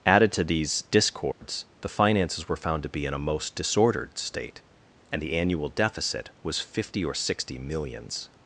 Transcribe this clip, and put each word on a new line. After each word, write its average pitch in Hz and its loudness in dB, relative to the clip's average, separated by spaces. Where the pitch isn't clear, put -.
Added 101 8
to 95 0
these 80 0
discords, - 0
the - -6
finances 104 2
were - 0
found 80 -2
to 71 -8
be 71 -4
in 69 -2
a 69 -4
most 76 -2
disordered - 2
state, - -8
and 80 -4
the 78 -4
annual 82 0
deficit - -2
was 80 -4
fifty - -4
or 71 -2
sixty - -4
millions. 65 -6